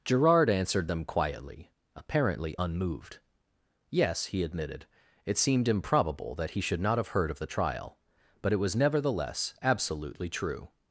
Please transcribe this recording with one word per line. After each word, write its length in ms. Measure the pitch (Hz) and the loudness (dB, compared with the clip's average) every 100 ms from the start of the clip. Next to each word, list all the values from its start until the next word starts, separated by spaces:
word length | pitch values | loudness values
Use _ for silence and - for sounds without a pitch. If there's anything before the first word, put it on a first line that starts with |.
Gerard 460 | - 127 160 170 135 | 2 6 8 8 6
answered 400 | 95 92 98 82 | 4 2 0 0
them 160 | 82 | -2
quietly, 640 | 80 92 76 67 65 - - _ _ | 0 0 0 -4 -10 -14 -18 _ _
apparently 600 | - - 156 120 65 80 | -20 -2 2 2 0 -4
unmoved. 640 | - 87 82 92 71 - - _ _ _ _ _ _ _ | -2 -2 -2 -2 -4 -10 -20 _ _ _ _ _ _ _
Yes, 380 | 165 117 85 - | 0 0 0 -4
he 160 | 95 | -2
admitted, 420 | 82 85 73 - - _ _ _ | -2 -4 -6 -8 -14 _ _ _
it 120 | - 104 | -4 0
seemed 300 | - 131 120 | 2 2 2
improbable 680 | 104 - 151 87 73 58 | 0 2 2 2 -2 -8
that 160 | 78 80 | -4 -4
he 100 | 101 | -2
should 200 | - 85 | -2 0
not 160 | 101 117 | 0 0
have 120 | 107 | 0
heard 220 | 98 80 | -2 -2
of 80 | 76 | -4
the 80 | 78 | -6
trial, 500 | - 82 60 - - _ _ _ _ | -2 0 -2 -10 -16 _ _ _ _
but 120 | 98 | 0
it 60 | 101 | 2
was 160 | 98 | 2
nevertheless 800 | 107 143 147 143 98 69 - - - | 2 2 2 0 -2 -4 -4 -8 -2
absolutely 680 | 131 120 - 78 73 - 87 | 0 0 -2 -4 -6 -6 -6
true. 400 | - 85 69 82 _ _ | -4 -4 -6 -10 _ _